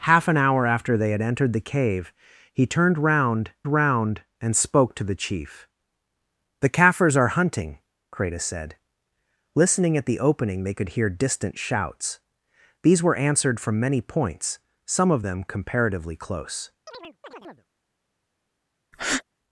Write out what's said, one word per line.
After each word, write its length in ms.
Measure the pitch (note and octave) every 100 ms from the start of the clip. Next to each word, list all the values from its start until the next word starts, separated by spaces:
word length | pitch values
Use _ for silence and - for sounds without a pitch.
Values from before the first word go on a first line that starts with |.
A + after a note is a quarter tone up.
Half 260 | D#3+ E3 E3+
an 80 |
hour 300 | D#3 C3+ C3
after 320 | A#2+ A#2 - A2+
they 140 | G#2+
had 100 | G#2
entered 320 | A2 B2 C3+
the 80 | A2
cave 500 | - C#3+ B2 F#2 E2+ _ _ - _
he 140 | -
turned 320 | B2+ E3 F3 E3
round 540 | D#3 D3+ B2+ A2 G#2+ _ C#3+
round 560 | D3+ D3 B2 A2 G#2+ _ _
and 160 | A2+ A2
spoke 400 | - D3+ B2 -
to 80 |
the 160 | G2+ G2
chief. 480 | - F#2+ C#2+ - - _ _ _ _ _ _ _ _ _
"The 80 | C#3
Kaffirs 440 | - F3+ - E3+
are 220 | C#3 B2 E3+
hunting," 440 | F3+ - D#2+ D2 _ _ _
Kreta 300 | - F#2 E2+
said. 360 | - F2 D#2 - _ _ _ _ _ _ _
Listening 440 | C#3+ F3+ - E3+ D#3
at 80 | C3
the 140 | A2+
opening 440 | C3+ D3+ G#2+ F#2
they 100 | F#2+
could 220 | G2+ F#2+ A#2
hear 140 | G#2+
distant 480 | F2+ C3 - G2 -
shouts. 640 | - A2+ D#2+ - - - _ _ _ _ _ _
These 200 | D3+ F3+
were 160 | E3+ B2
answered 400 | C#3+ D3 C#3 A#2+
from 200 | - G#2+
many 200 | B2+ C3+
points, 600 | - E3 A2 D2 - - _ _ -
some 260 | - F#3
of 120 | C#3+
them 200 | G2+ F#2
comparatively 760 | F#2 G#2 F2+ B2 A#2 F#2 E2 D#2+
close. 540 | - F2 C2 - - _ - A#4+ E4+ A#3+ - - E4 C#3+ _ _ _ _ _ _ _ _ _ _ _ _ _ - - C4 _ _ _